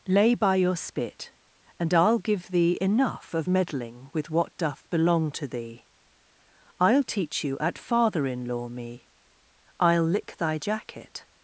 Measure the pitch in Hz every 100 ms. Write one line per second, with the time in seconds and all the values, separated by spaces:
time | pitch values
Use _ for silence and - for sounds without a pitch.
0 | - 196 220 240 202 190 180 180 - -
1 | 117 - - _ _ _ _ _ 170 175
2 | 185 233 196 202 - 180 170 180 190 220
3 | 254 120 - 165 156 185 180 139 117 120
4 | 135 156 147 160 - - 156 139 _ 165
5 | 170 170 160 - 135 120 117 117 _ _
6 | _ _ _ _ _ _ _ _ 185 269
7 | 262 208 170 - 143 135 160 - - 233
8 | 233 170 135 123 123 120 120 123 120 120
9 | _ _ _ _ _ _ _ _ 175 170
10 | 165 170 - - 160 156 196 214 - 127
11 | - - - _